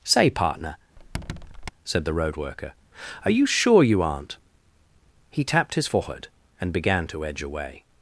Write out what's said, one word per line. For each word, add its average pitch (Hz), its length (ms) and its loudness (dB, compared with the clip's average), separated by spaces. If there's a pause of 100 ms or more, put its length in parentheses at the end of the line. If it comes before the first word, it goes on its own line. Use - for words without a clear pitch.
"Say, - 280 4
partner," 78 460 -4 (1080)
said 80 200 -2
the 78 80 -2
road 80 240 -2
worker, 73 360 -10 (500)
"are 190 60 2
you 240 160 4
sure 233 380 6
you 107 180 4
aren't" 71 380 -4 (920)
He 151 120 -2
tapped 160 320 0
his 156 120 0
forehead - 440 -2 (340)
and 90 100 -2
began 87 360 0
to 78 180 -8
edge 73 160 -8
away. 71 400 -8 (200)